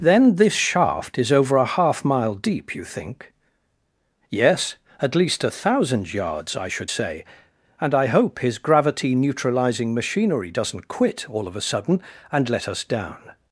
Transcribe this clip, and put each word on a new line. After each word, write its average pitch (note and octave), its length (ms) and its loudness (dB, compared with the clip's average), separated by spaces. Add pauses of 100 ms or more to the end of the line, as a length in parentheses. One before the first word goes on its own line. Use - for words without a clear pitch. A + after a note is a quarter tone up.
"Then G3 360 6
this G#3 160 6
shaft - 640 0
is A#2+ 120 0
over C#3 260 4
a B2+ 80 4
half D#3 380 0
mile B2 300 0
deep, - 400 -4
you F#2 100 -10
think?" - 480 -14 (1000)
"Yes, C3 460 2 (220)
at C3+ 140 0
least E3+ 300 0
a A#2+ 80 0
thousand B2+ 600 0
yards, E2 460 -6
I F#2+ 120 -8
should - 220 -8
say. D#2+ 360 -6 (560)
And D3 120 0
I C3+ 140 2
hope D3 320 2
his A#2+ 200 -2
gravity D3 580 2
neutralizing B2+ 760 0
machinery A#2+ 580 -2
doesn't - 340 -6
quit - 420 -2
all G#2+ 200 -4
of F2 80 -10
a G#2 40 -6
sudden D#3+ 400 0 (300)
and C#3 180 0
let A2+ 200 -2
us F#2+ 160 -8
down." - 480 -8 (200)